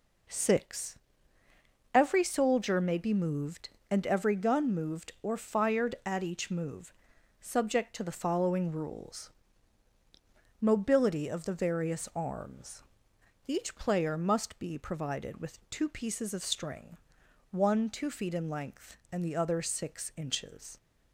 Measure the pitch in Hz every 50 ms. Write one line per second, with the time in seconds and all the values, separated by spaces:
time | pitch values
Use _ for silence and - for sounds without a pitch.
0 | _ _ _ _ _ _ - - - - 196 - - _ - - - - - _
1 | _ _ _ _ _ _ _ _ _ _ _ _ _ _ _ _ _ _ - 247
2 | 294 285 - 381 349 - - - 269 262 254 247 202 - 190 180 180 180 170 170
3 | 175 220 214 196 175 160 147 143 143 147 170 - - - _ _ _ _ 202 202
4 | 180 - 190 196 185 214 208 190 185 226 254 294 302 262 196 165 160 156 160 165
5 | - - - - - 208 226 220 - - - 214 214 220 220 226 233 240 226 -
6 | _ 196 190 190 185 170 175 - - - 185 170 165 143 123 92 180 - - _
7 | _ _ _ - _ _ _ _ - - - 247 233 214 - 240 220 - - -
8 | 196 170 - - - 175 170 175 180 180 180 185 185 170 156 156 156 - 55 53
9 | - - - - - - _ _ _ _ _ _ _ _ _ _ _ _ _ _
10 | _ _ - _ _ _ _ _ _ _ _ _ 220 220 220 208 196 - 269 269
11 | 254 214 165 151 151 139 160 170 160 202 185 170 185 170 170 165 165 160 165 160
12 | - - - 170 160 143 135 120 - 139 127 135 - - - - - _ _ _
13 | _ _ _ _ _ _ _ _ _ - 285 381 - - - - - - 208 185
14 | 160 156 156 160 170 190 208 226 - - - _ - 175 160 147 - - 180 151
15 | 156 143 139 135 - - - - 165 - - - - _ - - 311 302 - -
16 | 240 226 208 - 226 202 202 180 - - - - - 151 - - - - 170 -
17 | _ _ - _ _ _ _ _ _ _ - 180 196 202 214 214 226 220 - -
18 | 294 294 - - 208 175 170 175 165 160 151 147 143 135 - - - - - _
19 | _ _ - 180 175 165 147 165 165 165 170 170 160 - - - 165 151 - -
20 | - - - - 156 135 - - - - - - - - - - _ _ _ _
21 | _ _